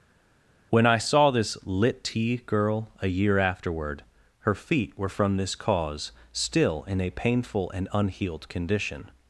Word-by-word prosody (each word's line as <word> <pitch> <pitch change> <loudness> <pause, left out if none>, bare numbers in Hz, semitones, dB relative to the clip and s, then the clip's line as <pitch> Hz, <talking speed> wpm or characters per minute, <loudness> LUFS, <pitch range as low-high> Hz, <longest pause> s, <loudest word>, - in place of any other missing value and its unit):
When 115 +1 +6
I 115 -1 +7
saw 145 +6 +6
this 110 -3 0
lit 105 +7 +1
tea 115 +2 0
girl 110 -2 -1
a 95 - +1
year 100 +2 +2
afterward, 85 -6 -2 0.4
her - - +1
feet - - -2
were 100 -1 -3
from 100 0 +1
this 95 0 -2
cause 80 -8 -2 0.2
still 60 0 +1
in 95 -1 -2
a 90 -1 -2
painful 120 -5 -1
and 95 0 -5
unhealed 95 -6 -3
condition. 100 +4 -3
100 Hz, 150 wpm, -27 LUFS, 90-110 Hz, 0.4 s, I